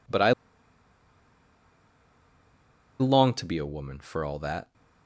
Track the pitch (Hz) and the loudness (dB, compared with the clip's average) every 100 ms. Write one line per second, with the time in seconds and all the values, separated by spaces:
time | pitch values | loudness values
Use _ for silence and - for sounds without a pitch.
0 | - 101 104 127 _ _ _ _ _ _ | -2 2 4 2 _ _ _ _ _ _
1 | _ _ _ _ _ _ _ _ _ _ | _ _ _ _ _ _ _ _ _ _
2 | _ _ _ _ _ _ _ _ _ - | _ _ _ _ _ _ _ _ _ -4
3 | 131 135 131 117 87 82 73 73 69 69 | 2 6 4 2 -4 -4 -4 -8 -10 -12
4 | - 80 73 73 73 82 - _ _ _ | -8 -6 -6 -6 -6 -6 -10 _ _ _